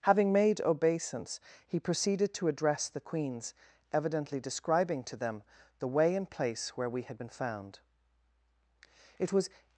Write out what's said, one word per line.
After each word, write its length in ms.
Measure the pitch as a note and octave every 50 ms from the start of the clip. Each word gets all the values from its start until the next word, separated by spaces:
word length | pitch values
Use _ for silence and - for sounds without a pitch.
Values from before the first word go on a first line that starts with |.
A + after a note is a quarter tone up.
Having 320 | - G3+ G3 G3+ G3+ G3 G3
made 280 | G3+ G#3 G#3+ G#3+ -
obeisance 760 | - D#3+ E3 C#3+ D#3+ E3 E3 E3 - - - - - - - - _ - - - _
he 120 | _ - E3+
proceeded 540 | _ - E3 - - G3+ G3 F#3 G3+ G3 -
to 140 | - F#3+
address 420 | D#3+ C#3+ - D#3 D3+ D3 - - -
the 120 | _ C#3
Queens, 520 | _ - - D#3+ D3+ C3+ B2 A#2 A2+ - - _ - _ _ _ _ _ -
evidently 460 | D3+ D3 D#3+ D#3 D#3 D3 - D3 C3+
describing 640 | A#2+ C3+ - - - - D#3+ E3+ F#3 E3+ E3+ C3 A#2+
to 140 | - -
them 260 | A2+ B2+ A#2 A2 G#2 - _ - - - _ _ _
the 80 | C#3
way 280 | B2+ C3 D3 D#3+ E3+ F#3
and 140 | G3 F#3+ -
place 400 | - - C#3+ A#2+ A2+ - - -
where 200 | - - B2 B2
we 140 | A#2 B2+ A#2+
had 160 | - B2+
been 120 | A#2 B2 A2+
found. 520 | - - C3+ A#2+ A2 G#2 G2 G2 - - _ _ _ _ _ _ _ _ _ _ _ _ _ _ _ _ _ _ _ _ - _ _ _ - - _ _
It 120 | F#3 F3 F#3+
was 160 | G3 F#3 - - - _ _ _